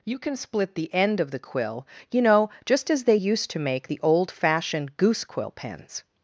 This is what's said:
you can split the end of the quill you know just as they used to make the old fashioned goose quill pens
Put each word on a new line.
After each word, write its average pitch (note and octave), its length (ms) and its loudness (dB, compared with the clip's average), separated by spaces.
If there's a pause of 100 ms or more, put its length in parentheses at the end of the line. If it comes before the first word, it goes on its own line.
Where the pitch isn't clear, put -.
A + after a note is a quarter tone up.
you B3+ 140 -6
can C#4+ 160 -4
split G3+ 400 -4
the D#3+ 180 -6
end G3 260 2
of C#3+ 120 -2
the C3+ 80 -6
quill A#2 480 -6 (240)
you B3 100 2
know G#3+ 300 4 (140)
just C#4 260 0
as C4+ 140 0
they A3+ 100 6
used G#3 380 0
to E3 80 -6
make C3 280 -4
the - 160 -6
old E3+ 300 2
fashioned D#3 680 -2
goose G#3+ 280 2
quill G#2+ 260 -8
pens - 540 -14 (200)